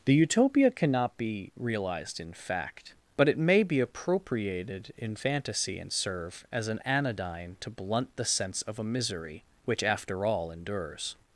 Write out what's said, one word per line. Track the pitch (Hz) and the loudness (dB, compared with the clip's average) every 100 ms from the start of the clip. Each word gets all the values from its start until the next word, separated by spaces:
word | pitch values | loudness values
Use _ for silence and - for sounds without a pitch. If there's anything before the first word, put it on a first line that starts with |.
The | - | 6
utopia | 143 160 220 269 285 269 | 6 6 6 6 6 4
cannot | - 156 127 123 - | 4 2 4 0 -2
be | 113 107 92 - | -4 -4 -8 -6
realized | 123 107 95 85 73 - | -2 0 -2 -4 -6 -10
in | 85 | -10
fact | 85 - 90 69 - - - _ - | -10 -4 -4 -4 -10 -20 -20 _ 4
but | 143 | 4
it | 131 | 6
may | 160 196 | 6 6
be | 202 139 | 4 2
appropriated | 120 - - 185 - 117 101 90 98 95 - - | 0 -2 -2 -2 0 -2 -2 -4 -4 -8 -10 -8
in | 113 | -6
fantasy | 107 131 143 - 104 - 90 | -2 -2 0 -2 -4 -4 -6
and | 90 | -6
serve | - 104 92 85 - - | -4 -4 -4 -8 -12 -6
as | 123 110 | -4 -2
an | 110 | -2
anodyne | - 135 139 98 90 85 87 90 | 0 0 0 -2 -6 -6 -10 -10
to | - | -12
blunt | 110 95 113 127 | -10 -2 0 -2
the | - | -4
sense | 117 - 95 - | -2 0 -2 -4
of | - 107 | -8 -6
a | |
misery | 110 123 113 90 80 78 _ _ | -2 -2 -2 -4 -8 -14 _ _
which | - 113 | -2 0
after | 104 104 - 95 | 2 0 -2 0
all | 104 101 82 | 2 0 -2
endures. | 82 87 101 78 76 - - _ | -8 -6 -4 -6 -8 -10 -10 _